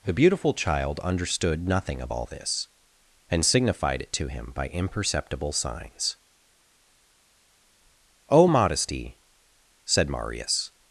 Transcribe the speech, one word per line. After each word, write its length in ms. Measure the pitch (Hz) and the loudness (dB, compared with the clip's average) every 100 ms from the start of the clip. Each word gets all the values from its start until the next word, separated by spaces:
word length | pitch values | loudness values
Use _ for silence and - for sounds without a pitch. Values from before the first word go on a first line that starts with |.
The 100 | - | -4
beautiful 400 | 85 170 196 156 | 4 4 4 0
child 460 | - - 73 69 76 | 0 0 0 0 -2
understood 640 | 90 92 87 - 90 80 90 | -2 -2 -2 0 0 0 0
nothing 340 | 92 - 67 | 0 -2 -8
of 100 | 62 | -6
all 160 | 58 | -6
this, 420 | 58 - - - - _ _ _ _ _ _ | -6 -8 -6 -6 -8 _ _ _ _ _ _
and 160 | 87 | 0
signified 560 | 80 127 123 - 71 65 | 4 4 2 0 -2 -2
it 120 | 64 | -6
to 140 | - 71 | -6 -6
him 240 | 65 57 | -6 -10
by 120 | 65 67 | -8 -6
imperceptible 840 | 87 95 107 98 80 - 73 76 | -4 -4 -4 -4 -4 -4 -6 -4
signs. 640 | - 67 57 - - - - _ _ _ _ _ _ _ _ _ _ _ _ _ _ _ _ _ _ _ _ _ | -4 -6 -8 -14 -6 -6 -6 _ _ _ _ _ _ _ _ _ _ _ _ _ _ _ _ _ _ _ _ _
"O 180 | 147 | 8
modesty!" 760 | 180 143 92 76 - 65 60 - _ _ _ _ _ _ | 8 6 4 0 -4 -6 -8 -16 _ _ _ _ _ _
said 240 | - - 73 | 0 2 2
Marius. 640 | 65 55 57 58 - - _ _ | -2 -6 -8 -4 -4 -6 _ _